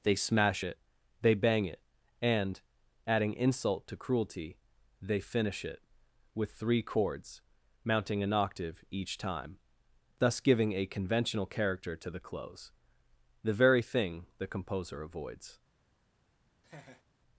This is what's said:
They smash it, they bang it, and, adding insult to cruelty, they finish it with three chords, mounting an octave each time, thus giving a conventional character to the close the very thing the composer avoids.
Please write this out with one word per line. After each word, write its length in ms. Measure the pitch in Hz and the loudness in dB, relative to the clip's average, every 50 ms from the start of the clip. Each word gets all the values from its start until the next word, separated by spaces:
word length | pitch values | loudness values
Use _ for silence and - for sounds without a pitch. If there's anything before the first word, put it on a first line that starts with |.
| - | 4
They 120 | 107 98 | 2 2
smash 500 | - - - 113 107 104 101 95 - | 2 2 2 4 6 6 4 4 0
it, 160 | - 90 - _ _ _ _ _ _ _ _ _ | -4 -6 -8 _ _ _ _ _ _ _ _ _
they 140 | - 113 110 | 4 4 4
bang 300 | 101 104 117 113 110 101 | 6 4 2 2 2 0
it, 160 | 85 - - _ _ _ _ _ _ _ _ | -2 -6 -12 _ _ _ _ _ _ _ _
and, 400 | 117 120 117 107 98 98 92 - _ _ _ _ _ _ _ _ _ | 0 2 2 2 0 -2 -4 -8 _ _ _ _ _ _ _ _ _
adding 260 | 113 113 110 107 107 | 0 0 2 2 0
insult 540 | - - 123 131 127 - - 107 95 92 - - | 0 2 2 2 2 2 -2 -2 -2 -2 -4 -10
to 80 | - | -12
cruelty, 600 | - - - 127 117 107 - - 95 80 82 - _ _ _ _ _ _ _ _ _ | -10 -2 0 0 0 0 -2 -4 -10 -10 -10 -12 _ _ _ _ _ _ _ _ _
they 200 | 95 95 107 98 | -4 -2 -2 -2
finish 440 | - - - 117 110 101 95 - - | -2 -2 -2 0 0 0 -2 -4 -8
it 160 | 78 - - _ _ - - _ _ _ _ _ _ _ | -10 -10 -12 _ _ -20 -20 _ _ _ _ _ _ _
with 180 | 113 107 - | -4 -4 -4
three 300 | - - 110 113 120 117 | -4 -6 0 2 2 2
chords, 580 | 110 - - 113 101 87 71 69 - - - - _ _ _ _ _ _ _ _ | 2 0 0 0 0 0 -2 -6 -10 -16 -20 -20 _ _ _ _ _ _ _ _
mounting 400 | _ 113 113 110 101 - 107 101 | _ 0 0 0 0 -2 -2 -2
an 100 | 101 98 | 0 0
octave 520 | 107 104 101 95 - - 90 82 82 - - _ | 2 2 0 0 -2 -6 -8 -8 -8 -12 -14 _
each 260 | - 95 92 - - | -6 -6 -6 -6 -8
time, 400 | - - 98 87 76 64 76 90 - _ _ _ _ _ _ _ _ _ _ _ _ | -6 -6 -6 -4 -6 -8 -10 -14 -18 _ _ _ _ _ _ _ _ _ _ _ _
thus 220 | 127 120 - - | 0 0 0 2
giving 320 | _ 135 127 110 110 107 | _ 4 6 6 4 2
a 140 | 98 98 98 | 2 -2 -2
conventional 600 | 95 - 104 98 90 113 117 117 - - 107 98 | -2 -2 -6 -2 0 0 0 0 -2 -2 -4 -4
character 500 | - - - 107 98 92 90 - 87 82 | -4 -2 -2 0 0 -2 -2 -6 -8 -8
to 140 | 80 - 87 | -8 -10 -10
the 100 | 82 - | -10 -10
close 520 | - - - 78 - - - - - - _ _ _ _ _ _ _ _ _ _ _ _ _ _ | -12 -10 -10 -10 -10 -12 -14 -18 -20 -20 _ _ _ _ _ _ _ _ _ _ _ _ _ _
the 120 | - 110 | -4 -2
very 280 | 104 101 127 131 131 123 | 4 6 8 8 8 6
thing 460 | 113 - - 127 104 87 85 82 90 _ _ _ | 2 0 0 0 0 0 -4 -8 -12 _ _ _
the 100 | - - | -8 -6
composer 520 | - 101 92 - 98 95 90 - - 71 | -6 -8 -4 -4 -4 -4 -4 -6 -8 -10
avoids. 580 | 76 78 - 85 73 60 58 - - - - _ _ _ _ _ _ _ _ _ _ _ _ _ _ _ _ _ _ _ _ _ _ _ 170 147 - 135 127 _ _ _ _ _ _ _ _ | -10 -8 -8 -8 -8 -8 -10 -12 -16 -20 -20 _ _ _ _ _ _ _ _ _ _ _ _ _ _ _ _ _ _ _ _ _ _ _ -20 -20 -20 -20 -20 _ _ _ _ _ _ _ _